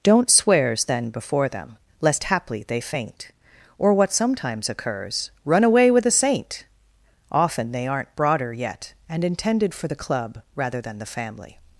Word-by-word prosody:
Don't 235 +4 +6
swears 130 - +6
then 120 -1 -3
before 135 +4 -2
them, 115 -3 -12 0.2
lest 155 -1 +2
haply 170 - -2
they 120 0 -4
faint, 125 -4 -9 0.5
Or 200 +2 +4
what 200 -1 +3
sometimes 195 - -1
occurs - - -6
run 170 +8 +4
away 245 +2 +7
with 245 0 +4
a 240 - +3
Saint!" 270 +3 +1 0.7
Often 125 -9 0
they 125 0 -5
aren't 135 -1 -5
broader 150 -6 0
yet, 120 +1 -9
and 165 +1 -4
intended 210 +3 -1
for 165 - -7
the 150 -2 -6
club 120 -6 -6
rather 125 -3 -4
than 110 -2 -12
the 110 - -11
family. 110 -5 -10
145 Hz, 165 wpm, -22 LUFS, 120-195 Hz, 0.7 s, away